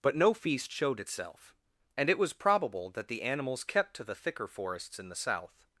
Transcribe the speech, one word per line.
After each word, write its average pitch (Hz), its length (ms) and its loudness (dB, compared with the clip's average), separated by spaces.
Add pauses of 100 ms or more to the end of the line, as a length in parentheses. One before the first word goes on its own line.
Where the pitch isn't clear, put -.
But 139 140 4
no 190 180 8
feast 151 380 -2
showed 139 280 0
itself, - 560 -10 (400)
and 143 140 2
it 185 80 4
was 180 160 2
probable 107 580 2
that 110 160 -6
the 117 140 -6
animals 131 420 -2
kept - 320 0
to - 80 -10
the 104 120 -6
thicker - 320 -6
forests 92 520 -6
in 92 100 -12
the 87 60 -12
south. 90 500 -6 (140)